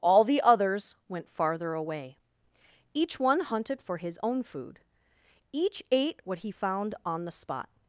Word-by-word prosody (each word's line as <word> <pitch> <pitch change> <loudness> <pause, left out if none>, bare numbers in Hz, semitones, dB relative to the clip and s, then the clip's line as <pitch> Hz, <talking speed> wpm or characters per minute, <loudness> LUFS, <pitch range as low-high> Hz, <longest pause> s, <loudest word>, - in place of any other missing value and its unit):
All 190 +5 +9
the 280 +4 +3
others 205 -5 +5
went 175 -3 -8
farther 165 +1 -1
away. 155 -4 -6 0.8
Each 330 +1 0
one 270 +6 +5
hunted 230 -2 -3
for 180 -2 -5
his 170 0 -7
own 250 +3 0
food. - - -12 0.7
Each 370 +8 -1
ate 270 +5 +3
what 185 -1 -5
he 210 +3 -7
found 200 +2 -2
on 170 0 -3
the 170 - -8
spot. - - -4
200 Hz, 160 wpm, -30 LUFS, 170-260 Hz, 0.8 s, All